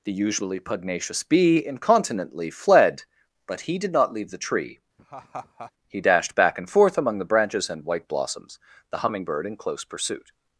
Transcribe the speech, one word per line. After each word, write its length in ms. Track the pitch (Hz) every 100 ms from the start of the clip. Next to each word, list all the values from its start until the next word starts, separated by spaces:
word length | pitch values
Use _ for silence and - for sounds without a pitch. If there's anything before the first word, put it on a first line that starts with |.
The 100 | -
usually 460 | 95 104 104 95 92
pugnacious 600 | - 104 92 90 - -
bee 420 | - 165 175 165
incontinently 880 | 139 131 - 220 - 104 87 80 82
fled, 540 | - - 180 95 71 - _ _ _
but 160 | - -
he 160 | - 180
did 140 | 196
not 200 | 160 120
leave 200 | 110 101
the 80 | 92
tree. 400 | - 110 62 - _ _ _ 135 _ 131 - _ 113 _ _
He 120 | 101
dashed 360 | 95 87 -
back 240 | - 87 -
and 100 | 90
forth 280 | 101 98 -
among 200 | 131 104
the 80 |
branches 460 | 90 110 104 104 92
and 140 | 82
white 220 | 76 85 _
blossoms, 520 | 71 67 - - - _ - _
the 60 | -
hummingbird 500 | 120 104 85 76 101
in 100 | 107
close 260 | 92 73
pursuit. 480 | - 85 - 110 _ _ _